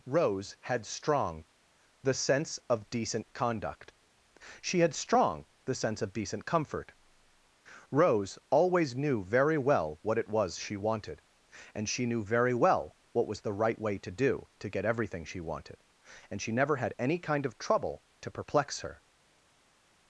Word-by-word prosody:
Rose 100 - +1
had 125 -3 -2
strong 85 - -1 0.6
the 135 -1 +2
sense 135 +4 +2
of 110 -4 0
decent 115 -2 -3
conduct, 120 -3 -4 0.7
she 180 - +1
had 170 -1 +5
strong 70 -1 +3 0.2
the 130 - -1
sense 110 -2 -2
of 105 - -3
decent 105 0 -5
comfort. 165 -5 -2 1.0
Rose 100 -2 +4
always 175 -7 +5
knew 135 -6 0
very 135 - +4
well 80 - +2
what - - 0
it - - 0
was - - 0
she 105 - -5
wanted, 110 +1 -3 0.5
and 105 +1 -4
she 125 +4 0
knew 115 -2 -1
very 120 +4 +3
well 120 - +3
what - - +1
was - - -6
the 110 - -3
right 110 +2 +1
way 105 -3 -2
to 110 - -10
do 90 - 0
to - - -9
get - - -3
everything 110 -7 -1
she 80 +5 -9
wanted, 80 -2 -9 0.5
and 100 - -7
she - - -3
never 140 +6 +3
had 120 - -3
any 145 +10 +1
kind 150 -4 -1
of 115 -6 -5
trouble - - 0 0.2
to - - -9
perplex - - 0
her. - - -11
115 Hz, 160 wpm, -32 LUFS, 105-135 Hz, 1.0 s, had